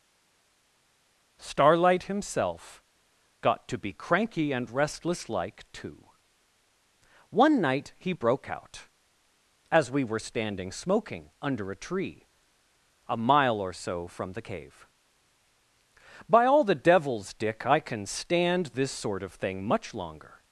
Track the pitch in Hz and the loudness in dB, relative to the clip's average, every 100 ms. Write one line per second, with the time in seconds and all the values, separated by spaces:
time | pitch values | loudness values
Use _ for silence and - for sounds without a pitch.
0 | _ _ _ _ _ _ _ _ _ _ | _ _ _ _ _ _ _ _ _ _
1 | _ _ _ _ - - 143 170 180 185 | _ _ _ _ -8 4 6 8 4 2
2 | - 202 - 143 95 85 - - _ _ | -2 -8 -4 -2 -2 -4 -16 -20 _ _
3 | _ _ _ _ 131 113 - 120 101 - | _ _ _ _ 0 0 -6 -8 -8 -12
4 | - 175 226 - 147 127 120 123 147 - | -2 0 0 -2 -2 -2 -4 -2 -2 -2
5 | 165 175 - 104 92 - - - 87 73 | -6 -6 -4 -4 -6 -10 -20 -14 -14 -14
6 | _ _ _ _ _ _ _ _ _ _ | _ _ _ _ _ _ _ _ _ _
7 | _ _ _ 165 294 285 147 135 135 - | _ _ _ 4 6 6 2 0 -4 -8
8 | 185 175 117 131 - 80 - - - _ | -6 0 2 2 -2 -12 -12 -20 -20 _
9 | _ _ _ _ _ _ _ 165 120 139 | _ _ _ _ _ _ _ 2 4 -2
10 | 120 110 - - 110 98 92 - 175 208 | -2 -4 -4 -4 -4 -4 -8 -8 0 0
11 | - 95 73 _ 143 120 95 98 - 185 | -2 -14 -14 _ -6 -4 -6 -10 -8 -6
12 | 135 - _ _ _ _ _ _ _ _ | -6 -12 _ _ _ _ _ _ _ _
13 | - 117 113 147 131 107 95 90 - 87 | -8 -2 2 4 4 0 -4 -6 -6 -6
14 | 87 - 95 95 - 87 69 - - _ | -8 -8 -10 -10 -12 -12 -14 -20 -20 _
15 | _ _ _ _ _ _ _ _ _ _ | _ _ _ _ _ _ _ _ _ _
16 | - - - 220 247 294 214 147 165 180 | -20 -20 4 6 8 4 4 2 6 6
17 | 143 113 98 - 107 - 117 156 - 113 | 4 -6 -8 -4 -4 -4 0 0 0 -8
18 | 98 - - 175 175 180 156 120 135 - | -6 -10 -2 0 2 0 -2 -4 -4 -4
19 | 120 95 95 - 101 95 98 220 - 113 | -6 -4 -8 -6 -6 -4 -2 -2 -2 -10
20 | 87 78 - - _ | -10 -12 -20 -20 _